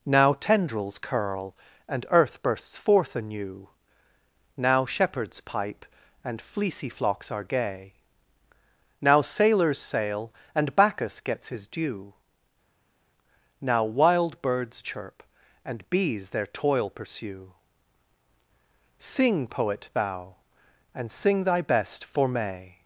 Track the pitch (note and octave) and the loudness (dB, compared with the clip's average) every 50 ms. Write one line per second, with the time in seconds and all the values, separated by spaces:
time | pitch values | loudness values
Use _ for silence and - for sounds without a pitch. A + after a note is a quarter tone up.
0 | _ C#3+ C3+ C#3 C#3 C#3 C#3 - - - A3 G#3 F3+ C#3+ A2+ G#2+ G2+ G2+ G2 - | _ 4 6 6 6 6 4 2 2 2 4 4 4 -2 -2 -4 -4 -6 -8 -10
1 | - - C#3 A#2 G#2 G2+ G2 F#2+ F#2+ F#2+ _ _ - - - _ _ - D3 B2+ | -8 -2 -2 0 0 0 -2 -4 -6 -8 _ _ -20 -20 -20 _ _ -6 -6 -6
2 | - - F3 E3+ D3 A#2+ - - - C#3 A2 - - - - - - - G#3 G3 | -2 4 4 4 4 4 -2 -4 -2 -2 -2 -2 -6 -16 -18 -4 2 4 4 4
3 | D#3 - - B2 G#2+ G#2+ G#2+ G#2 G2+ F#2+ F#2+ G2 G2 - _ _ _ _ _ _ | 4 2 -6 -8 -8 -6 -6 -6 -6 -8 -8 -12 -16 -20 _ _ _ _ _ _
4 | _ _ _ _ _ _ _ _ _ _ _ - B2+ B2+ C3 C3 C3 - - - | _ _ _ _ _ _ _ _ _ _ _ -2 2 2 2 2 2 -2 0 0
5 | G3 F3 - C3+ A2+ G2 - - _ - - A2 G2+ G#2 - _ - - _ _ | 0 0 0 -6 -6 -6 -8 -16 _ -8 -6 -4 -4 -4 -8 _ -20 -20 _ _
6 | _ _ _ _ _ C3 A#2 A2 - - - G3+ G#3 F#3+ - - - B2+ - - | _ _ _ _ _ -8 -8 -8 -10 -10 -6 -4 -4 -4 -4 -6 -10 -12 -6 -2
7 | B2+ G#2+ G2 - - - A#2+ G#2 G2 - C3+ B2+ A#2 G#2 F#2+ F#2+ F#2+ G2 _ _ | -2 -2 -2 -2 -6 -8 -8 -8 -6 -2 -2 -2 -2 -2 -6 -10 -14 -18 _ _
8 | _ _ _ _ _ _ _ _ _ _ _ _ _ _ _ _ _ _ _ _ | _ _ _ _ _ _ _ _ _ _ _ _ _ _ _ _ _ _ _ _
9 | C#3+ C#3+ C#3+ D3+ C#3+ - - - G#3 A3 A3 G3 F3 D#3 C#3 - - - - A#2+ | 6 6 6 6 6 2 0 2 4 4 6 4 4 2 2 -2 -4 -4 -2 -2
10 | G#2+ G#2 G#2 G#2 A2+ A2+ _ - - _ _ D#3 D3+ C#3 - - G3+ G#3+ - - | -2 -2 -4 -4 -6 -10 _ -20 -20 _ _ -2 -2 2 6 6 6 6 4 -2
11 | B2 G2+ - - _ - A2+ - - - B2+ A2 G2+ - - D#3+ D#3+ D3 A2+ G2 | -4 -4 -4 -6 _ -4 -6 -4 -6 -12 -12 -12 -12 -10 -8 -6 -4 -4 -6 -8
12 | G2 G2+ G2+ _ _ _ _ _ _ _ _ _ _ _ _ _ _ _ _ _ | -12 -16 _ _ _ _ _ _ _ _ _ _ _ _ _ _ _ _ _ _
13 | _ _ _ _ _ _ _ _ _ _ _ _ C3+ C3 A#2+ A#2 A2 A2 A2+ B2+ | _ _ _ _ _ _ _ _ _ _ _ _ -2 0 2 2 2 0 2 4
14 | D3+ E3+ F3 F3 F3 E3 C#3+ _ - C3 B2 B2+ B2 A2+ - - - - - - | 6 6 6 4 0 -2 -4 _ -2 -2 -2 -2 -4 -6 -10 -14 -12 -10 -10 -10
15 | F#2+ F#2+ _ _ - _ _ _ _ _ _ _ _ D3+ B2 A2 - _ - F#3+ | -12 -12 _ _ -20 _ _ _ _ _ _ _ _ -10 -10 -10 -6 _ -2 0
16 | G3 D#3 A#2 G2+ F#2+ - - A2+ G#2 - - - - C#3+ C#3 B2+ G#2+ G2 _ - | 0 0 -2 -4 -8 -6 -4 -4 -4 -4 -6 -2 0 0 2 2 0 -2 _ -10
17 | G#2+ - - - A2+ G#2 F#2+ F#2+ F#2+ F#2 F#2 _ _ _ _ _ _ _ _ _ | -12 -12 -10 -10 -10 -10 -10 -12 -14 -20 -20 _ _ _ _ _ _ _ _ _
18 | _ _ _ _ _ _ _ _ _ _ _ _ _ _ _ _ _ _ _ _ | _ _ _ _ _ _ _ _ _ _ _ _ _ _ _ _ _ _ _ _
19 | - - - - C4 B3 G#3+ D#3+ B2 A2 - - A#2 G#2 G2+ - - - _ A#2+ | -14 -8 0 2 2 4 2 0 -2 -4 -2 -2 -2 -2 -2 -4 -8 -6 _ -2
20 | G#2 G2 F#2 F#2 F2+ F#2+ F#2+ _ _ _ _ _ _ _ _ _ _ _ _ C#3 | -2 -2 -4 -8 -12 -14 -20 _ _ _ _ _ _ _ _ _ _ _ _ -10
21 | A#2+ A2+ - - - G3+ G3+ F#3+ F#3 F#3+ F3+ F3+ E3 - B2+ A2+ G2 - - - | -8 -8 -8 0 2 2 2 4 2 2 0 0 2 2 2 2 2 0 -8 -12
22 | - - _ D3 C3+ B2+ B2 A#2+ A2 G2 F#2+ F#2 F#2 F#2 E2+ _ _ | -12 -4 _ 2 2 2 2 -2 -2 -2 -6 -8 -14 -20 -20 _ _